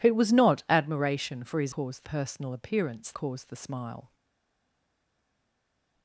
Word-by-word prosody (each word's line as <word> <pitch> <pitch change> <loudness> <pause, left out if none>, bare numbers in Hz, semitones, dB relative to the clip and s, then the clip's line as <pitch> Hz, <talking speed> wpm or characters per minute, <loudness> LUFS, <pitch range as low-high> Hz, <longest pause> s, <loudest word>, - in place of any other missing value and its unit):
It 235 -1 +6
was 235 0 +4
not 245 -3 +7
admiration 145 -4 +1
for 155 +6 -3
his 140 -2 -4
caused 130 -2 -7
personal 140 -2 -6
appearance 125 - -4
caused 130 -3 -7
the 120 - -12
smile. 125 -3 -10
140 Hz, 120 wpm, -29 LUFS, 125-165 Hz, -, not